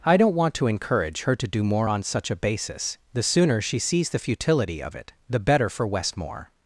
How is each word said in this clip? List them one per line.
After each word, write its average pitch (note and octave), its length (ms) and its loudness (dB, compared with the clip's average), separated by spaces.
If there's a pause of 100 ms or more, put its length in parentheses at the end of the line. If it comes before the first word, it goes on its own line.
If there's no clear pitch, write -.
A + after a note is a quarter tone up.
"I E3+ 140 6
don't G#3 180 6
want E3 200 2
to C3+ 120 0
encourage G2+ 560 -2
her C3 140 2
to A2 120 -4
do G#2 160 -2
more G#2+ 260 2
on G#2 160 -2
such - 260 -4
a G#2+ 60 -2
basis - 600 -4 (160)
the A#2+ 100 -2
sooner D#3 380 2
she - 180 -4
sees E3+ 300 0
the C#3 100 -2
futility G#2+ 640 0
of B1+ 140 -10
it - 180 -16 (160)
the A#2+ 100 0
better B2 300 2
for A2+ 180 -2
Westmore!" G2 640 -4 (140)